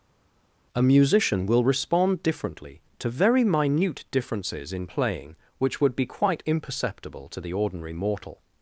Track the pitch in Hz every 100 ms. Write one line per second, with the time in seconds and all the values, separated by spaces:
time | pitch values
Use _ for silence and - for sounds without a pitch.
0 | _ _ _ _ _ _ _ 123 127 139
1 | 139 139 - 98 95 117 120 131 - 175
2 | 185 190 160 156 92 80 73 67 _ _
3 | 120 127 202 254 226 156 147 147 190 185
4 | - 131 - 107 92 78 71 92 90 -
5 | 120 82 71 - _ _ 131 - 139 120
6 | 127 - 196 170 - 160 - - 110 -
7 | 80 71 69 - 85 92 104 87 82 82
8 | 101 104 80 80 _ _